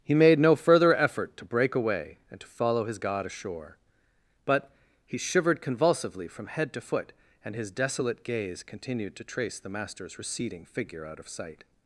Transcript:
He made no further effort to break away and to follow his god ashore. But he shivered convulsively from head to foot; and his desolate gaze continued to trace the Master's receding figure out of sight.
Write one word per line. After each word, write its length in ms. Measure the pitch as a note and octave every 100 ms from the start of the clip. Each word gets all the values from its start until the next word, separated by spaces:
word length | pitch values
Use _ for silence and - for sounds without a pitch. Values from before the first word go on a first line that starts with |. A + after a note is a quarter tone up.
He 120 | -
made 240 | D3+ D#3+ D#3
no 160 | D#3+
further 400 | D3 - E3+ E3+
effort 420 | D3 D3 - F2 -
to 80 |
break 300 | - A#2 C3
away 420 | C3 A2+ F#2+ D#2 - _
and 100 | -
to 60 | -
follow 380 | - A#2+ A#2
his 120 | A2 G2+
god 280 | G2+ G2
ashore. 520 | F#2 - G#2 E2+ D#2 - _ _ _ _ _ _
But 260 | - C#3 - _ _ _ _
he 120 | B2
shivered 440 | - F#3 E3+ D#3+
convulsively 640 | - A#2 E3 E3 G#2 F#2 E2+
from 200 | - G#2
head 240 | - D3
to 80 | A#2+
foot; 340 | - C3+ - _ _ _
and 120 | A2
his 160 | A2 G#2
desolate 520 | F2+ C3+ - B2 A2
gaze 380 | - A#2 G2 E2+
continued 540 | - G#2+ - B2 G2
to 80 | -
trace 360 | A2 - A2 -
the 100 | G2
Master's 500 | G2+ G2+ - F2 -
receding 460 | G#2+ - A#2+ F2
figure 380 | - - A#2 E2
out 160 | D#2 D#2
of 80 | -
sight. 360 | - F2 D#2 - _